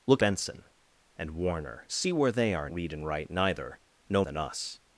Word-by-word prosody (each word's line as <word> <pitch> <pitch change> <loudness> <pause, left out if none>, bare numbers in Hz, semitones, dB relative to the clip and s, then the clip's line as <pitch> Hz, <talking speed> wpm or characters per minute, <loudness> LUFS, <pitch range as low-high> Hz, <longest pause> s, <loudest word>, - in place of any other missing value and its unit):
Look 135 -2 +8
Benson 100 -4 +2 0.5
and 80 - -6
Warner, 85 -1 -3
see 185 -1 +2
where 140 -6 +5
they 115 -5 +3
are 75 -3 -3
read 85 -1 -5
and 75 0 -7
write 75 +1 -3
neither, 95 0 0 0.3
no 100 -1 +4
than 75 -6 -3
us. 75 -3 -4
90 Hz, 180 wpm, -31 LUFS, 80-105 Hz, 0.5 s, Look